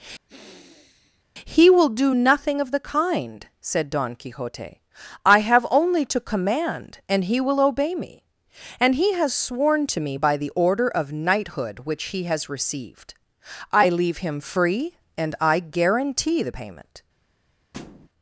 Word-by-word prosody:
"He 330 Hz, +3 st, +7 dB
will 350 Hz, -5 st, +7 dB
do 265 Hz, +4 st, +1 dB
nothing 285 Hz, +3 st, +2 dB
of 270 Hz, -, -5 dB
the 285 Hz, +1 st, -1 dB
kind," 275 Hz, -, -3 dB
said 160 Hz, -5 st, -3 dB
Don 135 Hz, -5 st, -3 dB
Quixote; 120 Hz, -1 st, -12 dB, 0.4 s
"I 205 Hz, +2 st, +9 dB
have 240 Hz, +3 st, +4 dB
only 320 Hz, +2 st, +3 dB
to 250 Hz, -, -2 dB
command 225 Hz, -, -4 dB
and 195 Hz, -1 st, +1 dB
he 235 Hz, +7 st, -1 dB
will 275 Hz, +1 st, 0 dB
obey 280 Hz, +5 st, +1 dB
me, -, -, -11 dB, 0.5 s
and 255 Hz, +1 st, +4 dB
he 380 Hz, +9 st, +1 dB
has 310 Hz, -8 st, -1 dB
sworn 290 Hz, +3 st, 0 dB
to 175 Hz, -, -2 dB
me 140 Hz, -3 st, -5 dB
by 145 Hz, +1 st, +1 dB
the 145 Hz, 0 st, -7 dB
order 190 Hz, +8 st, +1 dB
of 150 Hz, -1 st, -4 dB
knighthood 175 Hz, -, -2 dB
which 155 Hz, +8 st, -7 dB
he 190 Hz, -2 st, -5 dB
has 160 Hz, -3 st, -4 dB
received. 135 Hz, -, -7 dB, 0.6 s
I -, -, +6 dB
leave 175 Hz, -2 st, -1 dB
him 150 Hz, -6 st, -6 dB
free, 190 Hz, -, -2 dB, 0.2 s
and 160 Hz, -1 st, -4 dB
I 160 Hz, +1 st, +3 dB
guarantee 235 Hz, -, 0 dB
the -, -, -6 dB
payment." -, -, -15 dB
205 Hz, 145 wpm, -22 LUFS, -, 0.6 s, I